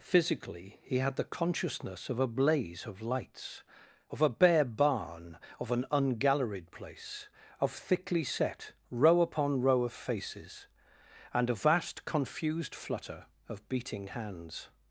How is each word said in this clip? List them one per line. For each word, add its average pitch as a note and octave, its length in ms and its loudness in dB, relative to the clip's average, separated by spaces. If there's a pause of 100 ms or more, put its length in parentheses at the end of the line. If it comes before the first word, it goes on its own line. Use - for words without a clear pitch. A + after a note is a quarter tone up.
Physically G2+ 800 0
he - 160 -2
had C3 180 0
the B2 80 0
consciousness - 840 -4
of A#2 100 -2
a C3 80 2
blaze A#2+ 580 0
of G2+ 180 -10
lights, - 580 -6 (480)
of A#2+ 100 -8
a D3 100 6
bare E3 360 6
barn F#2 720 0 (220)
of A#2 120 -4
an B2 200 2
ungalleried C3 800 0
place, - 580 -12 (320)
of C#3 100 2
thickly - 520 0
set - 500 -2 (160)
row D#3+ 320 6
upon C#3+ 400 2
row B2+ 220 4
of A#2+ 100 -4
faces, - 720 -6 (680)
and B2 160 2
a B2 40 0
vast - 500 2
confused D#3 720 -2
flutter F2+ 540 -8 (200)
of - 220 -10
beating A#2 380 -4
hands. F2+ 600 -8 (220)